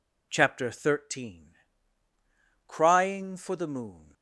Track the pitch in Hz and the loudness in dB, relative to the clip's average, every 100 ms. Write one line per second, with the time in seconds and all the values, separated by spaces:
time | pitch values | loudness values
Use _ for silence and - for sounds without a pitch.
0 | _ _ _ - 143 - 123 - 151 147 | _ _ _ 2 2 2 -8 -2 -2 -2
1 | _ 135 120 85 80 _ _ _ _ _ | _ -12 -12 -16 -20 _ _ _ _ _
2 | _ _ _ _ _ _ _ - 160 180 | _ _ _ _ _ _ _ 2 4 6
3 | 190 196 190 185 - 185 165 135 110 85 | 2 -4 -10 -12 -8 -6 -6 -6 -10 -16
4 | 78 _ | -20 _